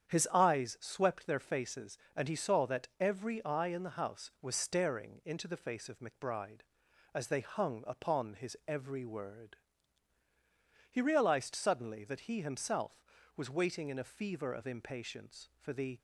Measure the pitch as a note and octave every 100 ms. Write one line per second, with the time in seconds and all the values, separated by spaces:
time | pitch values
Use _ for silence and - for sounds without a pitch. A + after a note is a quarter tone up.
0 | _ E3+ - F3+ F#3 C#3+ A#2+ - - -
1 | F#3 - - C#3 - C#3 A#2+ - G2+ -
2 | - - C#3+ D#3 - F#3+ B2+ B2+ - _
3 | F#3+ F#3+ G#3+ A3+ E3 D3 F3 F3 F#3 -
4 | C#3+ - - _ C3+ - - F3+ F3 A2+
5 | G#2+ G#2 - D#3+ E3+ E3+ - A2+ - A2
6 | A#2 _ C3 A2 G2+ G#2+ - _ _ _
7 | _ D3 A#2+ C#3+ - - F3 A2+ B2 -
8 | - D3 A2 G2+ B2 - - D3+ C3 C3+
9 | A#2+ A2 G2 G#2+ A2 - _ _ _ _
10 | _ _ _ _ _ _ _ _ _ B3
11 | B3+ D#4 G#3 C#3 - - G#3 C#3+ A#2 A2
12 | G#2 C3+ - A#3 D3 C3 - G3 G#2+ -
13 | _ - - - B2+ D3 F3 - D3 C3
14 | B2 - G#3 F3 C#3 B2 C3 A#2+ - B2+
15 | A2+ - G#2 - - _ - C3 C3+ B2